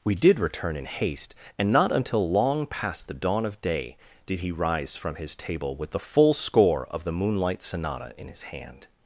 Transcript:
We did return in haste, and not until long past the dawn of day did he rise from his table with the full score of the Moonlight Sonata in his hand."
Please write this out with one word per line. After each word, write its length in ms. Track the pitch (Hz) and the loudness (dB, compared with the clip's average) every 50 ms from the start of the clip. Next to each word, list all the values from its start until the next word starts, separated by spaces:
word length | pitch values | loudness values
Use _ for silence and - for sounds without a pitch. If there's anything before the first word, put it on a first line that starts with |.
| _ | _
We 120 | 107 101 | 0 0
did 240 | 90 127 180 196 135 | 6 6 6 6 6
return 360 | 90 78 - - - 85 78 | 0 -2 -2 -4 -4 -4 -4
in 100 | 73 67 | -4 -8
haste, 500 | - - - 120 87 73 - - - - - - - - | -8 -4 -4 -2 -2 -2 -6 -8 -10 -12 -20 -20 -18 -6
and 140 | - 101 101 | -2 0 4
not 200 | 113 143 180 202 | 4 4 4 4
until 380 | - 139 127 - - 110 95 82 | 2 0 0 0 0 0 2 4
long 360 | 87 98 117 135 143 151 147 | 2 2 2 2 0 -2 -4
past 420 | - - - - 98 82 - - | -6 -6 -6 -6 -6 -6 -6 -8
the 60 | - 73 | -8 -8
dawn 320 | 67 - 90 98 110 113 | -4 -2 0 0 0 0
of 160 | 107 101 - | -2 -6 -4
day 360 | - 92 82 73 64 60 - - - - - - _ | -2 -2 -2 -2 -4 -8 -14 -20 -20 -20 -20 -20 _
did 140 | - 95 87 | -4 -4 -2
he 120 | 92 90 | -2 -4
rise 440 | 85 80 85 82 82 78 73 69 - | -2 0 0 0 0 0 -2 -4 -6
from 200 | - - 85 73 | -6 -6 -6 -6
his 200 | - 80 71 - | -4 -6 -8 -8
table 400 | - - - 85 78 71 69 69 | -8 -6 -6 -6 -4 -4 -6 -4
with 160 | 73 76 - | -6 -6 -4
the 80 | - - | -4 -6
full 340 | - - - 147 151 151 147 | -6 2 6 6 8 8 6
score 540 | - - - - 117 101 90 78 69 64 - | 2 -2 4 6 6 8 8 6 2 -2 -4
of 140 | - 87 87 | -6 -4 -4
the 80 | 87 | -2
Moonlight 500 | 82 87 95 107 107 98 92 90 92 - | -2 0 0 0 2 2 0 0 0 -2
Sonata 520 | - - - 85 80 76 67 62 - 58 55 | -6 -6 -4 -4 -4 -4 -4 -6 -10 -12 -14
in 100 | - - | -14 -14
his 160 | - - - - | -14 -12 -14 -14
hand." 440 | - 76 69 - - 62 - - _ _ _ _ | -12 -12 -12 -12 -14 -16 -18 -20 _ _ _ _